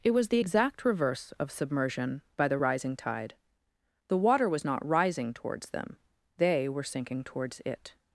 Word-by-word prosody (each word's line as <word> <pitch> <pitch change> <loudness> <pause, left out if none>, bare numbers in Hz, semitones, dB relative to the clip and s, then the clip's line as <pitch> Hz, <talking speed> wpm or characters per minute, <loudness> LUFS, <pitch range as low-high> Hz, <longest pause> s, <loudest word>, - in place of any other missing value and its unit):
It 230 - +6
was 240 -1 +4
the 235 +2 +4
exact 235 +6 +3
reverse 145 - +1
of 145 - -3
submersion 130 -2 -2
by 145 -1 +4
the 135 0 +1
rising 130 -1 0
tide. 115 -3 -5 0.7
The 185 - +3
water 245 +5 +5
was 155 -4 -1
not 135 -2 -2
rising 160 -7 +2
towards - - -8
them; - - -8 0.4
they 170 -6 +4
were 140 +1 -4
sinking 130 -1 -5
towards 130 -1 -6
it. - - -7
140 Hz, 170 wpm, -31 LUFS, 130-185 Hz, 0.7 s, It